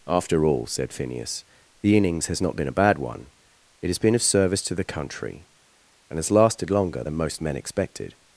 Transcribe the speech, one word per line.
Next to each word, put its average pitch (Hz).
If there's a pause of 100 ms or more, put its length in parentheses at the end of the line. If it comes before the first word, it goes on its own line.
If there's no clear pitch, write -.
"After 82
all," 67
said 64
Phineas, 62 (380)
"the 104
innings 87
has 87
not 85
been 71
a 87
bad 101
one. 64 (540)
It 87
has 90
been 110
of 117
service 98
to -
the 92
country, - (600)
and 73
has 82
lasted 107
longer 90
than 73
most 80
men 78
expected." - (220)